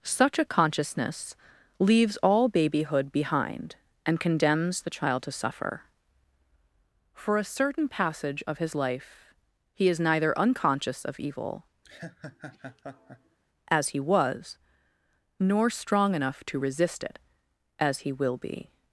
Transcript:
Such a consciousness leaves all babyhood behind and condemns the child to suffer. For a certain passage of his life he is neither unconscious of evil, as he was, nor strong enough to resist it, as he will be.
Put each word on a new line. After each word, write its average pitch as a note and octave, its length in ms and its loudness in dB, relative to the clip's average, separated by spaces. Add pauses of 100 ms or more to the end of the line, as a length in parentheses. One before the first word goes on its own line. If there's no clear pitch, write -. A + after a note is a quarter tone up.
Such - 360 2
a D#4 60 2
consciousness - 880 0 (420)
leaves G#3+ 400 4
all G#3+ 320 4
babyhood D3+ 600 0
behind - 640 -2 (300)
and E3 140 2
condemns D#3+ 600 2
the - 80 -8
child C3 340 -2
to - 80 -8
suffer. - 520 -6 (1300)
For - 240 0
a G#3 60 0
certain C#4 440 -2
passage D#3+ 600 -4
of D3+ 120 -6
his D#3+ 140 -4
life C3 600 -6 (400)
he F#3 160 4
is E3 100 0
neither D#3+ 380 2
unconscious D3+ 680 0
of - 140 -8
evil, - 460 -8 (2000)
as D#3 200 2
he C#3 120 -4
was, D3 580 0 (800)
nor G#3 320 2
strong G3+ 440 0
enough C3+ 300 -2
to - 140 -6
resist C3+ 480 0
it, - 140 -10 (600)
as C#3+ 220 0
he C#3 120 -4
will C3 260 -2
be. - 320 -10 (220)